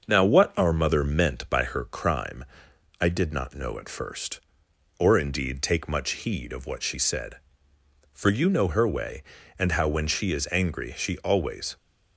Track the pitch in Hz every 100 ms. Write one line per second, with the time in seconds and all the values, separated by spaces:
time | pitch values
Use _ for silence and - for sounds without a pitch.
0 | - 104 98 156 202 - 90 82 80 78
1 | 71 78 82 58 - 65 64 64 60 -
2 | 87 69 50 58 64 - - _ _ _
3 | 87 87 82 73 65 69 62 52 - -
4 | - - - - _ _ _ _ _ _
5 | 87 107 71 71 65 67 - 85 - 76
6 | 65 - 120 90 62 64 64 64 - -
7 | - 65 57 - _ _ _ _ _ _
8 | _ - 104 107 175 170 95 90 113 67
9 | 57 64 - - - - 92 76 78 78
10 | 78 - 101 73 - 90 90 - 58 -
11 | - - - 98 67 50 - - _ _
12 | _